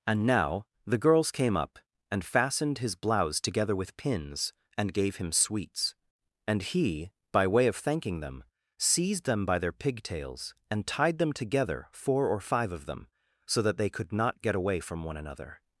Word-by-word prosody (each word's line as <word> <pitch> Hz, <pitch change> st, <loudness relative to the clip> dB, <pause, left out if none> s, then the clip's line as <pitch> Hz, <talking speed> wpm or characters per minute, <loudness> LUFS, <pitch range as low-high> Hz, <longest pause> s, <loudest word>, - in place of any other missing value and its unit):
And 110 Hz, 0 st, +2 dB
now 115 Hz, -5 st, +3 dB, 0.2 s
the 125 Hz, +4 st, +1 dB
girls 160 Hz, +5 st, +6 dB
came 125 Hz, -7 st, +1 dB
up, -, -, -3 dB, 0.3 s
and 95 Hz, -4 st, -2 dB
fastened 135 Hz, -, +2 dB
his 120 Hz, -7 st, -2 dB
blouse 100 Hz, -5 st, +1 dB
together 105 Hz, -1 st, 0 dB
with 95 Hz, -1 st, -6 dB
pins, 70 Hz, -1 st, -3 dB, 0.3 s
and 100 Hz, -2 st, -1 dB
gave 100 Hz, -2 st, 0 dB
him 85 Hz, -3 st, -6 dB
sweets; 100 Hz, +4 st, +2 dB, 0.5 s
and 105 Hz, -3 st, +1 dB
he, 95 Hz, -, -1 dB, 0.2 s
by 95 Hz, -, +5 dB
way 120 Hz, +6 st, +5 dB
of -, -, +1 dB
thanking 145 Hz, -, -2 dB
them, 65 Hz, -4 st, -11 dB, 0.4 s
seized 180 Hz, +2 st, +4 dB
them 105 Hz, -3 st, +1 dB
by 90 Hz, -2 st, +2 dB
their 85 Hz, -1 st, -1 dB
pigtails 85 Hz, -, -6 dB, 0.2 s
and 105 Hz, -3 st, -2 dB
tied 160 Hz, -, +2 dB
them 165 Hz, -3 st, +2 dB
together, 135 Hz, 0 st, -2 dB
four 135 Hz, 0 st, +1 dB
or 105 Hz, -, 0 dB
five 110 Hz, +2 st, -1 dB
of 80 Hz, -5 st, -10 dB
them, -, -, -9 dB, 0.4 s
so -, -, +2 dB
that 105 Hz, -2 st, +1 dB
they 105 Hz, -2 st, 0 dB
could 115 Hz, -, -7 dB
not 115 Hz, +4 st, 0 dB
get 110 Hz, -4 st, 0 dB
away 95 Hz, -1 st, 0 dB
from 85 Hz, 0 st, -8 dB
one 80 Hz, -1 st, -7 dB
another. 75 Hz, -2 st, -12 dB
105 Hz, 180 wpm, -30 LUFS, 90-130 Hz, 0.5 s, girls